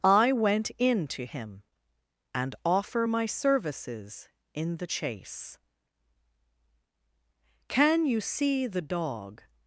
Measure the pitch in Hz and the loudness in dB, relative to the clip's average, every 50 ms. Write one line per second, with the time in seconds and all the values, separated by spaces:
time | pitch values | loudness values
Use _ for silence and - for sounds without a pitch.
0 | - 190 196 208 226 262 269 240 220 202 202 214 220 - - - 247 254 247 208 | 8 8 8 8 6 4 4 2 2 2 2 2 -2 -4 -2 0 2 2 2 2
1 | 156 143 - - 123 113 - 131 113 107 98 98 _ _ _ _ _ _ _ _ | 0 -4 -6 -8 -8 -8 -8 -8 -8 -8 -12 -16 _ _ _ _ _ _ _ _
2 | _ _ _ _ _ _ - 131 127 131 127 - _ 170 180 196 196 - - 233 | _ _ _ _ _ _ -2 -2 -2 -2 -4 -2 _ 2 2 2 2 0 -2 -2
3 | 233 226 226 226 226 220 - - - 277 277 262 185 - - - - 127 120 110 | 0 0 0 0 -2 -2 -4 0 2 2 2 2 0 -4 -8 -6 -8 -8 -8 -8
4 | 101 104 - - - _ _ _ _ _ _ 147 160 170 170 160 180 165 - - | -10 -12 -16 -18 -18 _ _ _ _ _ _ -4 -4 -4 -4 -4 -6 -6 -6 -4
5 | 165 135 113 95 - - - - - - - _ _ _ _ _ _ _ _ _ | -4 -4 -6 -6 -12 -14 -16 -16 -16 -16 -18 _ _ _ _ _ _ _ _ _
6 | _ _ _ _ _ _ _ _ _ _ _ _ _ _ _ _ _ _ _ _ | _ _ _ _ _ _ _ _ _ _ _ _ _ _ _ _ _ _ _ _
7 | _ _ _ _ _ _ _ _ _ _ _ _ _ _ - 247 294 302 320 330 | _ _ _ _ _ _ _ _ _ _ _ _ _ _ 2 4 4 4 4 4
8 | 330 285 240 220 - - - - 285 285 277 262 262 233 180 185 156 139 175 175 | 2 2 0 0 -2 -4 -4 -2 0 0 0 0 -2 -2 -2 -4 -4 -2 -4 -2
9 | 165 147 120 110 98 98 107 - - _ _ _ _ | -2 -2 -4 -6 -8 -12 -14 -16 -20 _ _ _ _